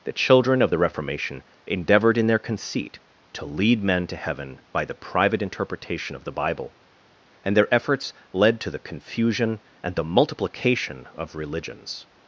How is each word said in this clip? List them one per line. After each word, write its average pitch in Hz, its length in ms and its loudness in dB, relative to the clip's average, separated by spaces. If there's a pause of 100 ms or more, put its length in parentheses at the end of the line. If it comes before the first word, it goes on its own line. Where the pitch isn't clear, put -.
The - 100 -6
children 127 500 0
of 92 80 0
the 82 100 0
Reformation 71 640 -4 (240)
endeavored 101 500 4
in 113 100 2
their 113 120 2
conceit - 640 -6 (320)
to - 120 -10
lead 113 380 2
men 90 240 2
to 87 80 -8
heaven 67 460 -8 (100)
by 78 140 -2
the - 100 -10
private 101 480 2
interpretation - 720 -6
of 67 80 -14
the 73 80 -8
Bible, 73 420 -4 (680)
and 101 140 2
their 104 160 6
efforts 135 400 0 (180)
led 110 300 4
to - 100 -4
the 73 80 -6
confusion 113 800 -2 (240)
and 92 140 -2
the 80 80 0
multiplication 95 1080 0
of 80 200 -8
religions. 78 720 -8 (200)